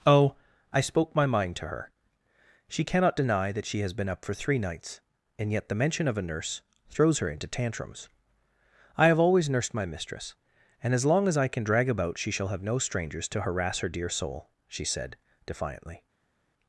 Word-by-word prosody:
Oh, 140 -1 +8 0.4
I 135 - +5
spoke 160 +4 +1
my 150 -2 +4
mind 100 -8 +1
to - - -7
her. - - -9 0.8
She 160 - -2
cannot 180 +2 +3
deny 105 -9 +1
that 105 0 -5
she 105 - -3
has 100 -3 -2
been 100 +2 -4
up 90 -2 -6
for - - -4
three 135 +7 0
nights, 90 -7 -7 0.4
and 105 0 -3
yet 105 -3 -2
the - - -2
mention 150 +7 +1
of 120 - -1
a 100 - -2
nurse 80 -2 -5 0.3
throws 155 0 +4
her - - -1
into 75 0 -7
tantrums. 120 -2 -6 0.9
'I 160 - +8
have 165 -1 +6
always 175 -2 +6
nursed 125 -3 0
my 105 -4 -1
mistress, 80 -5 -8 0.5
and 120 +2 +1
as 125 +1 +2
long 190 +7 +5
as 175 - +2
I 135 -2 +3
can 125 -3 -4
drag 115 +5 +3
about 85 -8 -1
she 110 - -3
shall 100 -1 -1
have 95 0 -5
no 110 +5 -1
strangers 90 - -3
to - - -3
harass 90 +2 -1
her 95 - -3
dear 85 +1 -4
soul,' - - -5 0.2
she - - -7
said, - - -3 0.3
defiantly. - - -9
115 Hz, 200 wpm, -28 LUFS, 95-145 Hz, 0.9 s, Oh